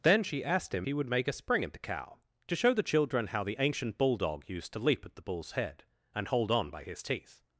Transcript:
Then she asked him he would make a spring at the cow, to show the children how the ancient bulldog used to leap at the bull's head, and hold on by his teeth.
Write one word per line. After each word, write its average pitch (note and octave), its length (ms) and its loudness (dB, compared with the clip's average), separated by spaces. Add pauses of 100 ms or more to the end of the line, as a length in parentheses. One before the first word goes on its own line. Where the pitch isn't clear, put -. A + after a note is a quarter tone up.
Then G3+ 200 6
she C#3+ 200 -4
asked F3 300 -2
him F#2 140 -2
he C3+ 100 0
would C#3+ 140 0
make B2 200 2
a - 40 0
spring G#3 320 -2
at D#2 100 -6
the - 60 -16
cow, - 380 -8 (300)
to F3 80 0
show B3 180 4
the G#3 100 2
children C3+ 440 2
how G#2 160 -2
the G2+ 160 -2
ancient C3+ 380 0
bulldog F#2+ 500 2
used F2+ 260 -6
to G#2+ 60 -6
leap B2+ 260 2
at - 100 -16
the - 60 -16
bull's F2 300 -6
head, F#2 320 -6 (300)
and G#2 140 -2
hold A2+ 240 2
on G2 180 2
by D2 140 -12
his F2+ 180 -10
teeth. - 400 -6 (180)